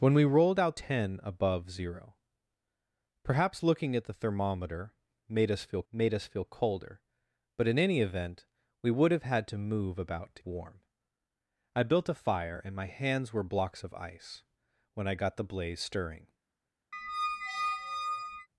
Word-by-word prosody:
When 135 +2 +8
we 150 0 +9
rolled 165 +7 +7
out 170 -4 +3
ten 105 -9 -2
above 95 -2 0
zero. 90 -1 -9 1.1
Perhaps 185 +2 +2
looking 160 -5 +3
at 115 -1 +1
the 110 - -9
thermometer 100 -2 -3 0.3
made 110 -1 +3
us 100 - -1
feel 90 - -4
made 115 -1 +2
us 105 - -2
feel - - -5
colder, - - -3 0.5
but 120 - +2
in 115 +2 +4
any 175 -2 +5
event 90 -4 -2 0.4
we 120 - +4
would 155 +8 +6
have 170 -6 +3
had 120 -4 +1
to 110 - -7
move 100 -3 -2
about 85 -2 -6
to - - -20
warm. 90 0 -10 0.9
I 120 - +5
built 170 +8 +3
a - - -1
fire 85 -9 -2
and 95 0 -10
my 95 - -4
hands 130 +3 -1
were 105 -2 0
blocks 95 0 -2
of - - -11
ice - - -12 0.5
when 105 -2 -5
I 95 - +1
got 95 +1 -2
the 115 - -3
blaze 90 -3 -6
stirring. 85 -5 -5
105 Hz, 160 wpm, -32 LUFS, 95-130 Hz, 1.1 s, we